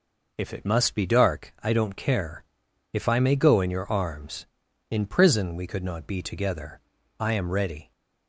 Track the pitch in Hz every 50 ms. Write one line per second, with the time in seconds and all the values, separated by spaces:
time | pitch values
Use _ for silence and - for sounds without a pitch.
0 | _ _ _ _ _ _ _ - 101 - - - - 98 107 120 - - - -
1 | 98 95 113 123 120 92 76 - - - _ _ - 110 113 113 110 101 98 -
2 | - - 131 104 85 78 80 - _ _ _ _ _ _ _ _ _ _ - 104
3 | - 120 117 123 127 131 143 135 165 156 120 98 92 92 90 92 98 - 113 101
4 | 92 82 78 76 73 73 - - - _ _ _ _ _ _ _ _ _ 113 107
5 | 104 - - - 190 180 120 107 95 87 85 87 90 - - 98 90 95 85 82
6 | 76 - 98 92 85 - - 87 98 98 90 78 73 80 - - _ _ _ _
7 | _ _ _ _ 110 110 113 104 92 87 92 98 101 90 78 76 - _ _ _
8 | _ _ _ _ _